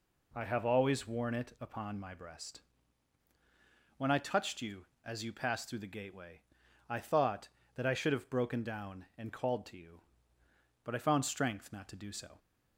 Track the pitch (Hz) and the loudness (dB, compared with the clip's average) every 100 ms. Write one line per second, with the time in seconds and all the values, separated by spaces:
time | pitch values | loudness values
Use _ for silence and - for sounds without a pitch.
0 | _ _ _ 120 110 120 117 123 135 135 | _ _ _ -8 0 2 6 6 6 2
1 | - 117 120 117 120 - 117 - 107 104 | 0 -2 0 -2 -4 -10 -10 -6 -6 -6
2 | 95 90 85 80 - - _ _ _ _ | -8 -10 -12 -12 -14 -14 _ _ _ _
3 | _ _ _ _ _ _ _ _ _ _ | _ _ _ _ _ _ _ _ _ _
4 | 135 143 - 190 - - 113 95 87 _ | 4 4 6 2 2 -4 -6 -8 -14 _
5 | 117 113 113 107 127 113 - 117 101 104 | -8 -6 -6 -2 -2 -2 -4 -6 -6 -8
6 | 98 95 87 85 _ _ _ _ - 117 | -10 -12 -16 -18 _ _ _ _ -4 -4
7 | - 156 131 101 - _ _ - 131 127 | 4 4 4 0 -10 _ _ 0 0 2
8 | 156 131 - 127 120 120 113 110 98 92 | 2 2 2 2 2 0 -2 -4 -6 -10
9 | 90 - 107 - 127 120 101 90 82 85 | -14 -10 -10 -2 0 0 -4 -16 -16 -20
10 | _ _ _ _ _ _ _ _ - 120 | _ _ _ _ _ _ _ _ -4 0
11 | - 151 131 - 131 101 - 101 98 95 | 4 4 4 2 0 0 -10 -12 -10 -10
12 | 104 101 - - _ _ _ | -8 -8 -12 -18 _ _ _